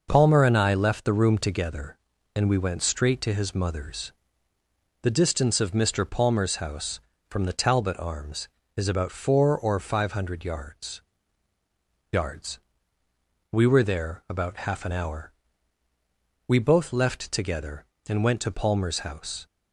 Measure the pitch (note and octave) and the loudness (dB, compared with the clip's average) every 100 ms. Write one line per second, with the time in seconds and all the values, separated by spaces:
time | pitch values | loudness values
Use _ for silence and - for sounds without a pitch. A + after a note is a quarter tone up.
0 | - C#3+ D3+ D3+ C3 A2+ G2+ F#2+ G#2+ G#2+ | 4 6 8 8 6 6 4 2 2 0
1 | - G#2 A2+ A2 G#2 F#2 E2+ D#2 C#2+ - | 0 2 4 4 0 -2 -4 -6 -10 -16
2 | _ _ _ G#2+ G2+ G2 F#2 E2+ - - | _ _ _ -2 2 2 0 -2 -4 0
3 | B2+ B2+ A#2 G2+ G2 F#2+ F2+ D2+ D2 - | 0 0 -2 -2 -2 -2 -2 -4 -10 -12
4 | - _ _ _ _ _ _ _ _ _ | -12 _ _ _ _ _ _ _ _ _
5 | B2 A2+ E3+ - B2+ - G2+ G#2+ A2+ - | -2 2 0 2 0 0 0 0 0 0
6 | F#2+ - A#2+ A2+ F#2+ - D#2 D2+ - - | -4 0 2 2 -2 -4 -8 -8 -10 -12
7 | _ _ _ G#2 F#2 - - B2+ G2 E2+ | _ _ _ -4 -2 0 2 2 0 -4
8 | E2 D2+ D2+ D2+ - _ _ - G2+ F#2 | -8 -8 -10 -12 -14 _ _ -4 -2 -2
9 | F2+ - - C3+ C#3+ D3 A2 G2+ - G#2+ | -2 -4 0 2 2 2 0 -2 -2 -2
10 | G#2 G#2 F2+ F2 F2 D#2+ C#2+ - - - | -2 -4 -6 -6 -6 -8 -10 -14 -16 -16
11 | _ _ _ _ _ _ _ _ _ _ | _ _ _ _ _ _ _ _ _ _
12 | _ G2 D2 D2+ - - _ _ _ _ | _ -4 -2 -8 -14 -16 _ _ _ _
13 | _ _ _ _ _ G#2+ A#2+ C3+ G#2 F2+ | _ _ _ _ _ 2 6 6 4 0
14 | D#2+ E2 - F#2+ F2+ - - F2+ F#2+ F2+ | -4 -10 -8 -4 -4 -4 -6 -4 -4 -4
15 | E2 D#2 - _ _ _ _ _ _ _ | -4 -6 -12 _ _ _ _ _ _ _
16 | _ _ _ _ - B2 A2 E3 D#3 B2 | _ _ _ _ 0 2 4 4 2 0
17 | B2+ - - - F2+ E2 D2 D2 _ _ | -2 -2 -6 -6 -4 -4 -6 -14 _ _
18 | - G#2 A2+ A#2+ A2 - G#2+ G2+ F2+ - | -4 0 2 0 -4 -2 0 0 0 -4
19 | E2 D2+ - - - _ _ | -8 -10 -12 -14 -16 _ _